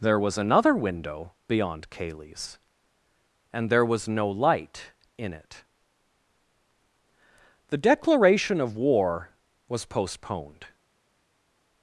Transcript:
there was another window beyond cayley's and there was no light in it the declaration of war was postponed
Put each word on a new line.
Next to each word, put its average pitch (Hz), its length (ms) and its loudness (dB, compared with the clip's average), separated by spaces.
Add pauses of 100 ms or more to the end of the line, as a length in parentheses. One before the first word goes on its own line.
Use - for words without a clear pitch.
there 107 180 2
was 101 160 0
another 139 380 2
window 85 600 -4 (140)
beyond 90 440 -2
cayley's 78 640 -12 (960)
and 117 160 -4
there 120 160 4
was 117 220 -2
no 110 200 -2
light 101 680 -2 (220)
in 104 160 -8
it - 320 -18 (2000)
the 147 100 -4
declaration 214 840 4
of 120 160 -2
war 101 540 2 (400)
was 120 160 -6
postponed 87 880 -6 (1120)